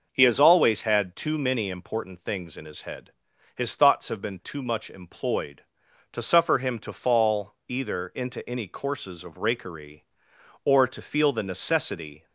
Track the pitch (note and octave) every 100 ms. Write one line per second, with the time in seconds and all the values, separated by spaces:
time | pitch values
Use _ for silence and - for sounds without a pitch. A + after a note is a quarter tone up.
0 | _ - B2+ A2+ D3+ F3 C3 G#2+ A2 G#2
1 | F#2 - D3+ D#3 C3 B2+ G2+ F2+ - A2+
2 | F#2+ F2+ - G2+ E2+ E2 D#2 D2+ F2 C#2
3 | - _ _ _ _ - A#2+ - C#3+ -
4 | - D3 G#2 F#2+ - C#3+ B2 A2+ - F#2+
5 | F2 - B2+ G#2+ D2 D2 _ _ _ _
6 | _ - - E3+ D#3+ C3+ C3 A#2 - F#2+
7 | B2 A#2 A2 G#2+ F#2+ _ - B2+ A2+ F#2
8 | F2+ C3 B2+ A#2+ A2 B2 F#2+ - C#3 C#3
9 | G2 F2 E2+ E2 G#2+ B2 F#2 D#2+ D2 D2+
10 | _ _ _ _ - - - C#3 B2+ -
11 | - D3+ D3+ A#2 G2 F2+ - D#3+ - F2+
12 | D#2 D2 _